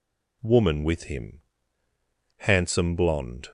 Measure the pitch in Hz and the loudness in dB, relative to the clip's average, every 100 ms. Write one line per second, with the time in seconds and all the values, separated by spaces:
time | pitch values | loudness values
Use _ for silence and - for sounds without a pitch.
0 | _ _ _ _ 110 120 95 73 76 85 | _ _ _ _ 2 4 4 2 -2 -2
1 | - 67 52 - _ _ _ _ _ _ | -6 -10 -10 -18 _ _ _ _ _ _
2 | _ _ _ _ - 92 87 - 87 85 | _ _ _ _ 0 2 2 -2 -2 0
3 | 87 76 64 62 - | 0 0 -6 -12 -16